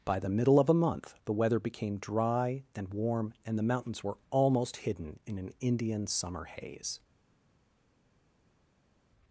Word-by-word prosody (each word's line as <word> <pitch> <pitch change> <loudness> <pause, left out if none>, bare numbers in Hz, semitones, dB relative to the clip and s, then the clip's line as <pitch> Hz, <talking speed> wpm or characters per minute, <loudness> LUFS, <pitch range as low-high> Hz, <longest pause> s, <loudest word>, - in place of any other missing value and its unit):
By 100 -1 0
the 95 - -4
middle 125 +8 +7
of 140 - +4
a - - +9
month 165 -1 +1
the 110 - -1
weather 115 +1 +3
became 110 -2 -4
dry 120 +6 0
and 100 -3 -7
warm, 115 +1 -1
and 110 -1 -2
the 110 - -1
mountains 120 -1 -1
were 100 0 -4
almost 130 -2 +3
hidden 85 -8 -6
in 105 - -6
an 95 0 -8
Indian 115 -4 -1
summer 90 -1 -1
haze. - - -8
115 Hz, 150 wpm, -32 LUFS, 105-125 Hz, -, a